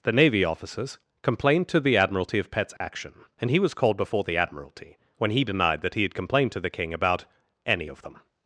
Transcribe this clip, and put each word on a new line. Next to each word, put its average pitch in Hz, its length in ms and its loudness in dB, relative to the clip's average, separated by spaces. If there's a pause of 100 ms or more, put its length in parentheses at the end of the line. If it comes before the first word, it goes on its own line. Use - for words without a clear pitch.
The 117 80 0
Navy 117 320 4
Officers 90 540 -4 (240)
complained 143 460 2
to 170 120 0
the 135 160 2
Admiralty 95 440 2
of 92 100 -4
Pett's - 240 -4
action, - 380 -12 (300)
and 123 80 -2
he 160 100 2
was 185 140 0
called 107 240 2
before 101 260 -2
the 85 140 -2
Admiralty, 73 580 -6 (220)
when 107 120 0
he 127 140 0
denied 87 380 0
that 92 120 -4
he 107 100 0
had 92 100 -4
complained 123 380 0
to 98 80 -6
the 87 100 -6
King 82 240 -6
about 90 320 0 (400)
any 85 240 -2
of - 160 -16
them. - 160 -16 (280)